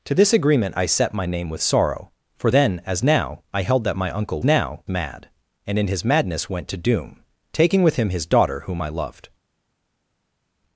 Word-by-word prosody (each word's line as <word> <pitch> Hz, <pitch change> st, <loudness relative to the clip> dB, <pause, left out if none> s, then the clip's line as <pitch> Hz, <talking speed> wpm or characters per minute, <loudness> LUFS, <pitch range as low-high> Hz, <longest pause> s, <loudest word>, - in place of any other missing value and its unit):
To -, -, -2 dB
this 200 Hz, +3 st, +6 dB
agreement 145 Hz, -, +3 dB
I -, -, 0 dB
set -, -, +2 dB
my 95 Hz, -, -3 dB
name 85 Hz, -1 st, -4 dB
with 80 Hz, -, -8 dB
sorrow, -, -, +1 dB, 0.2 s
for -, -, 0 dB
then, 130 Hz, -11 st, +3 dB
as 95 Hz, +2 st, -2 dB
now, 155 Hz, +3 st, +1 dB
I 100 Hz, -1 st, -1 dB
held 130 Hz, +6 st, +1 dB
that 100 Hz, -2 st, -2 dB
my 95 Hz, -1 st, -3 dB
uncle 105 Hz, +1 st, -4 dB
now 150 Hz, +3 st, +1 dB
mad, 90 Hz, -8 st, -6 dB, 0.4 s
and 100 Hz, +1 st, -3 dB
in 105 Hz, -2 st, +1 dB
his 95 Hz, -2 st, -3 dB
madness -, -, +1 dB
went 90 Hz, -2 st, -6 dB
to 95 Hz, -, -6 dB
doom, 100 Hz, -2 st, -2 dB, 0.3 s
taking 175 Hz, +4 st, +3 dB
with 165 Hz, -3 st, +4 dB
him 110 Hz, -5 st, 0 dB
his 85 Hz, -2 st, -4 dB
daughter 70 Hz, 0 st, +2 dB
whom 90 Hz, -2 st, -7 dB
I 75 Hz, -, -4 dB
loved. 80 Hz, +2 st, -8 dB
95 Hz, 195 wpm, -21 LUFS, 90-130 Hz, 0.4 s, this